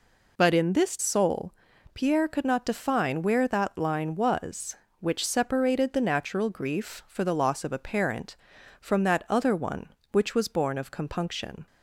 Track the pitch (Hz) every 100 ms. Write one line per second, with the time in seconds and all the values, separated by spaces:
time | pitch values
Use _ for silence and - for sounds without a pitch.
0 | _ _ _ - 175 170 165 202 381 -
1 | - 208 180 - 180 _ _ _ - -
2 | 262 302 311 285 262 247 240 220 - 262
3 | 147 147 180 233 254 202 202 - 156 156
4 | 156 160 247 208 - - - - _ _
5 | 170 165 - 247 240 262 254 254 262 269
6 | 220 147 - 190 220 - 139 160 - -
7 | - - 185 160 135 139 147 135 - 208
8 | 170 113 - - _ - - - - 196
9 | 190 175 - 233 254 180 139 - - _
10 | _ 202 208 233 214 170 139 139 135 -
11 | 151 - 170 - - - 156 _